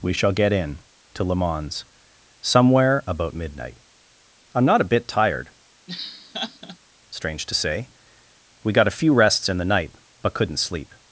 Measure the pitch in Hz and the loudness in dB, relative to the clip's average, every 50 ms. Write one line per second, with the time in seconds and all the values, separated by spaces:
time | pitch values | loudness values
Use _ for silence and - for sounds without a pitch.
0 | - 92 87 - - 101 95 104 104 101 101 98 85 73 71 76 - _ _ _ | -2 -2 -2 0 0 0 2 2 2 2 2 0 -2 -4 -8 -12 -16 _ _ _
1 | _ _ _ - 98 90 90 90 90 85 80 78 76 73 - - - _ _ _ | _ _ _ -4 -2 -2 0 0 0 -2 -2 -4 -6 -8 -10 -12 -14 _ _ _
2 | _ _ _ _ _ _ _ _ - - - 123 127 127 131 131 131 131 135 139 | _ _ _ _ _ _ _ _ -6 2 4 6 6 6 6 6 4 4 2 0
3 | - - 87 78 85 80 - 82 82 78 71 69 60 62 60 - _ _ _ _ | -2 -4 -4 -4 -4 -6 -4 -8 -8 -8 -10 -12 -14 -14 -14 -18 _ _ _ _
4 | _ _ _ _ _ _ _ _ _ _ _ 127 123 151 208 233 - 92 117 117 | _ _ _ _ _ _ _ _ _ _ _ 0 2 2 2 2 2 2 0 0
5 | - - - 104 110 101 76 62 - - _ _ _ _ _ _ _ - 175 - | 0 -2 0 0 2 2 0 -4 -8 -14 _ _ _ _ _ _ _ -14 -14 -12
6 | - - - - - - - 233 247 220 - - - - 175 _ _ _ _ _ | -12 -16 -16 -20 -20 -14 -10 -10 -10 -10 -12 -20 -20 -20 -20 _ _ _ _ _
7 | _ _ - - - 80 78 78 - - - - - 80 76 101 123 - _ _ | _ _ -12 -8 -6 -6 -6 -6 -8 -6 -6 -4 -2 -2 -4 -4 -6 -10 _ _
8 | _ _ _ _ _ _ _ _ _ _ _ _ - 110 104 117 107 101 - - | _ _ _ _ _ _ _ _ _ _ _ _ -4 2 4 4 4 4 2 2
9 | 160 160 143 120 107 107 - - - - 92 90 87 92 101 95 82 - - _ | 2 4 6 6 6 6 4 0 -2 -2 -2 -2 0 0 0 0 0 -4 -12 _
10 | _ _ _ _ - 101 - - 113 82 76 - - - 92 80 67 - - _ | _ _ _ _ -4 -4 0 0 -4 -2 -2 -6 -6 -6 -6 -8 -8 -12 -18 _
11 | _ _ | _ _